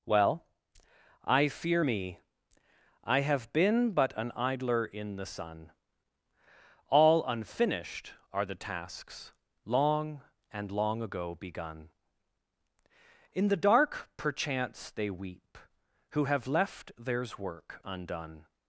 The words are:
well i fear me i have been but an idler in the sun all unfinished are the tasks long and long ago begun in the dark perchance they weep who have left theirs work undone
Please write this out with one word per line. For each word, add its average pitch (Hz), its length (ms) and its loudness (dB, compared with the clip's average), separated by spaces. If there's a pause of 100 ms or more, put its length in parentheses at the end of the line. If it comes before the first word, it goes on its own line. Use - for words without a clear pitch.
well 107 400 4 (760)
i 139 240 4
fear 170 360 0
me 98 400 0 (800)
i 131 180 2
have 139 320 -2
been 214 380 4
but 147 260 2
an 117 180 -4
idler 123 500 0
in 104 320 -6
the 98 80 -6
sun 80 460 -10 (1160)
all 156 400 6
unfinished 117 880 -2 (180)
are 98 140 0
the 92 100 -6
tasks - 760 -10 (320)
long 147 560 0 (300)
and 104 200 -6
long 107 320 0
ago 90 320 -6
begun 80 540 -10 (1400)
in 196 160 2
the 190 80 4
dark 220 600 4
perchance - 760 -2
they 107 180 -2
weep 92 480 -10 (540)
who 147 140 2
have 135 220 0
left 160 500 -2
theirs 120 400 -4
work 87 460 -8
undone 85 640 -8 (220)